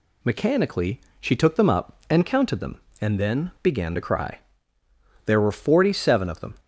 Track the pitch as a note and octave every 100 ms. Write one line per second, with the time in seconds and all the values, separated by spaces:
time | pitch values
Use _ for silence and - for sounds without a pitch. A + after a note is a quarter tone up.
0 | _ _ B2 A2 G#3+ C#4 D#3 - F2 A#2+
1 | _ _ - B2 D#3+ - G3+ F2 - _
2 | _ D#3+ F3+ C4 C4 G2 C2+ - _ _
3 | G#2+ G2+ G2+ B2+ F3+ _ - - E2 F2
4 | - - - - _ _ _ _ _ _
5 | _ _ - G#2+ G#2 - - E3 G3 F#3+
6 | - A#2 F2+ E2 - -